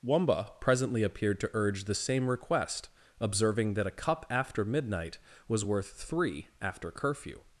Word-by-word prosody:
Wamba 155 +8 +3
presently 130 -3 +3
appeared 100 +1 +1
to - - -1
urge 100 -3 +1
the 100 +1 -1
same 130 +5 +1
request, 125 -1 0 0.3
observing 110 0 +2
that 105 -1 +1
a 95 - -2
cup 160 - -1
after 125 -3 +1
midnight 105 - -2 0.3
was 110 -2 +1
worth 100 -1 -1
three - - -2
after - - -5
curfew. - - -4
110 Hz, 150 wpm, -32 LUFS, 100-130 Hz, 0.3 s, Wamba